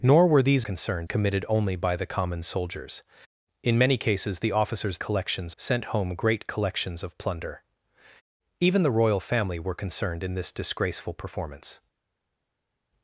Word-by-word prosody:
Nor 150 Hz, +8 st, +8 dB
were 145 Hz, -5 st, +6 dB
these 135 Hz, -2 st, +4 dB
concerned 90 Hz, -5 st, 0 dB
committed 100 Hz, +2 st, -1 dB
only 105 Hz, -4 st, +1 dB
by 90 Hz, 0 st, -1 dB
the -, -, -5 dB
common 90 Hz, -3 st, -3 dB
soldiers. 90 Hz, +1 st, -3 dB, 0.6 s
In 115 Hz, -1 st, +2 dB
many 130 Hz, +1 st, +5 dB
cases 100 Hz, -3 st, +1 dB
the 110 Hz, -2 st, 0 dB
officers 105 Hz, -3 st, 0 dB
collections 95 Hz, -4 st, -2 dB
sent 120 Hz, -2 st, +1 dB
home 95 Hz, -5 st, -2 dB
great 110 Hz, +3 st, 0 dB
collections 95 Hz, -4 st, -2 dB
of 85 Hz, -, -11 dB
plunder. 90 Hz, -5 st, -6 dB, 1.0 s
Even 180 Hz, +1 st, +4 dB
the 145 Hz, -, +3 dB
Royal 110 Hz, -3 st, +3 dB
Family 95 Hz, -2 st, -1 dB
were 90 Hz, +2 st, -5 dB
concerned 90 Hz, -3 st, -1 dB
in 95 Hz, 0 st, -5 dB
this 90 Hz, -, 0 dB
disgraceful -, -, -1 dB
performance. 70 Hz, -2 st, -5 dB
100 Hz, 145 wpm, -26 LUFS, 90-115 Hz, 1.0 s, Nor